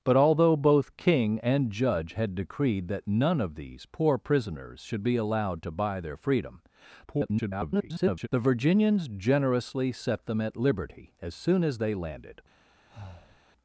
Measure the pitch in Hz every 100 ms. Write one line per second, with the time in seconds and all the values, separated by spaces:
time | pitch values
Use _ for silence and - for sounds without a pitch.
0 | - 127 151 156 165 151 147 147 - -
1 | - 151 107 110 117 139 123 101 127 87
2 | 80 - 110 92 90 - 143 98 90 98
3 | - 107 143 170 92 73 67 64 - -
4 | 156 131 - 147 104 76 64 62 - 110
5 | 110 120 107 110 104 85 - 82 104 95
6 | 80 71 - 131 67 64 _ _ - -
7 | - 147 - - - 98 147 196 - 165
8 | 175 87 - 127 120 120 139 202 214 208
9 | 147 98 104 139 135 123 - 135 131 120
10 | - 107 - 110 110 110 135 98 78 -
11 | - _ 85 - - 185 165 117 110 101
12 | 85 71 - - _ _ _ _ _ 107
13 | 95 85 - _ _ _